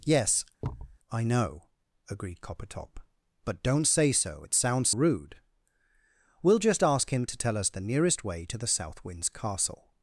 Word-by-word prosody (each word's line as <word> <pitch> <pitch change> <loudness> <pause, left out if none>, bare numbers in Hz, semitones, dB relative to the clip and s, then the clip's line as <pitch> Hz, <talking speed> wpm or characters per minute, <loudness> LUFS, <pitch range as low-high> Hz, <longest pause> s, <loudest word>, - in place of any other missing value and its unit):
"Yes, 145 -9 +3 0.7
I 115 0 -3
know," 115 -9 -2 0.4
agreed 95 -4 -11
Coppertop; - - -15 0.4
"but - - -8
don't 140 +5 +1
say 150 -2 +5
so, - - 0
it - - -21
sounds 125 -1 +3
rude. 125 - 0 1.1
We'll 205 +6 +6
just 220 -4 +2
ask 140 -5 +3
him 125 -2 -1
to 120 0 -8
tell 115 -3 -2
us 100 -2 0
the 95 - -11
nearest 145 - +1
way 85 -5 -8
to 110 +6 -9
the 120 - -8
South 90 -5 -1
Wind's 85 -1 -4
Castle." 100 -5 -4
120 Hz, 160 wpm, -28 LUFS, 100-140 Hz, 1.1 s, We'll